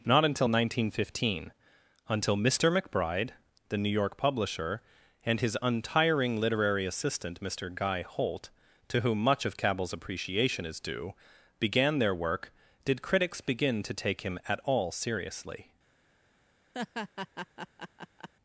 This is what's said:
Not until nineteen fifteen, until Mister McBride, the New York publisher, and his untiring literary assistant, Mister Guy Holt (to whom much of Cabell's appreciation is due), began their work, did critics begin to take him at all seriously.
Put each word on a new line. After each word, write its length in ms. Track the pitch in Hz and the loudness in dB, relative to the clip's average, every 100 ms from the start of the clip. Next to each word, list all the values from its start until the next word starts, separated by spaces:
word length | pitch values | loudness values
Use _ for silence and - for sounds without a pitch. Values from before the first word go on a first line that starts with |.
Not 220 | 117 139 | 6 6
until 220 | 156 143 | 6 4
nineteen 460 | 123 113 117 - 110 | 4 4 2 2 0
fifteen, 600 | - 104 - 120 87 80 _ _ _ _ _ - | 0 -2 0 -2 -2 -8 _ _ _ _ _ -4
until 300 | 107 104 101 | 0 2 2
Mister 340 | 110 - 165 | 2 4 2
McBride, 600 | 180 - 98 82 90 123 - _ _ _ | 2 0 -2 0 -2 -4 -8 _ _ _
the 100 | 104 | -2
New 140 | 104 | 0
York 240 | 104 101 | 0 0
publisher, 680 | - 143 131 98 - 82 107 _ _ _ _ | 2 0 2 -2 -2 -4 -6 _ _ _ _
and 160 | - 113 | -2 0
his 160 | 117 104 | 0 0
untiring 800 | 123 117 - 156 160 151 123 110 | 0 -2 2 2 4 2 0 2
literary 460 | 113 110 104 101 | 2 2 2 2
assistant, 560 | 92 - 143 - 87 87 | -2 -2 -4 -4 -8 -6
Mister 280 | 95 - 92 | -8 -6 -8
Guy 340 | 90 98 92 | -4 -2 -2
Holt 460 | 82 - 113 85 - _ _ _ _ | -4 -4 -4 -4 -12 _ _ _ _
(to 140 | 120 | 0
whom 200 | 117 107 | 2 2
much 240 | 120 139 | 2 2
of 120 | 107 - | 0 0
Cabell's 360 | 107 95 90 | 0 0 -4
appreciation 720 | 90 - 92 - 95 131 - | -6 -8 -8 -2 0 0 0
is 140 | 85 78 | -6 -8
due), 360 | - 60 90 - - - _ _ | -6 -6 -6 -10 -20 -20 _ _
began 400 | 113 127 139 156 | 2 4 4 4
their 160 | 107 | 2
work, 380 | 90 82 85 - _ - _ | 2 -2 -2 -6 _ -20 _
did 160 | - 131 | -2 -2
critics 400 | - 190 180 - | 2 2 2 -2
begin 420 | - 117 143 110 | -4 0 2 0
to 100 | 98 | -4
take 280 | - 104 95 | -4 -2 -2
him 180 | 101 87 - | -4 -6 -4
at 140 | 101 | -4
all 300 | - 127 90 | 0 0 0
seriously. 800 | - - 110 - - - - - _ _ _ _ _ _ _ _ _ _ - 214 233 208 - 190 - 240 - - - - _ - _ - _ | -4 -4 -4 -4 -10 -12 -12 -16 _ _ _ _ _ _ _ _ _ _ -10 -8 -8 -10 -10 -10 -10 -12 -12 -16 -14 -20 _ -20 _ -20 _